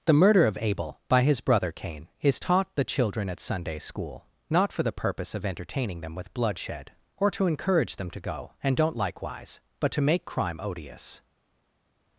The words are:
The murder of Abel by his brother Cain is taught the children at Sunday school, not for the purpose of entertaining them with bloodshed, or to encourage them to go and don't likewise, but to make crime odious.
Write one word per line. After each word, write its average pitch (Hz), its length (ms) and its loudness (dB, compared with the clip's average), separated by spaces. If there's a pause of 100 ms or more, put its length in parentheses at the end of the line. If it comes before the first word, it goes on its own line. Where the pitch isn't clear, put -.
The - 80 6
murder 180 340 6
of 104 120 0
Abel 87 400 -2 (100)
by 127 120 6
his 135 200 2
brother 95 300 2
Cain 78 360 -10 (140)
is 143 180 4
taught 180 380 0
the 143 100 2
children 107 420 0
at 90 140 -4
Sunday 82 380 -2
school, 73 460 -6 (240)
not 185 220 2
for - 100 -4
the 120 120 0
purpose 95 420 -4
of 95 80 -4
entertaining 95 560 -4
them 80 160 -8
with - 180 -10
bloodshed, 95 580 -4 (260)
or 196 140 2
to 196 160 0
encourage 160 500 0
them 90 140 -4
to 92 100 -10
go 78 320 -6 (100)
and 135 140 2
don't 160 180 2
likewise, 113 640 -6 (220)
but 143 100 2
to - 100 0
make 143 240 2
crime 87 360 -2
odious. 85 600 -6 (960)